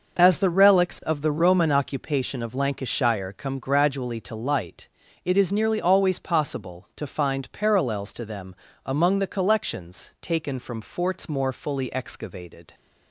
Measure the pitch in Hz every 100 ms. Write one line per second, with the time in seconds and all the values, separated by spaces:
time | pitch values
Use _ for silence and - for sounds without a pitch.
0 | _ - 180 175 190 170 202 185 180 -
1 | - 151 151 151 175 185 160 143 135 135
2 | - 143 127 127 117 127 139 139 131 -
3 | 123 110 95 - 139 135 131 139 147 135
4 | 123 117 - 110 123 143 87 - - _
5 | _ _ 170 185 180 202 220 220 170 196
6 | 190 180 - 165 147 117 95 87 - -
7 | 147 - 139 135 131 - 214 208 131 104
8 | 101 - 107 101 92 92 - _ - 143
9 | 175 196 190 202 185 214 - 104 85 -
10 | - _ - 165 151 131 - 113 - -
11 | 180 180 - 143 131 127 - 139 131 127
12 | - - 101 92 87 85 87 - _ _
13 | _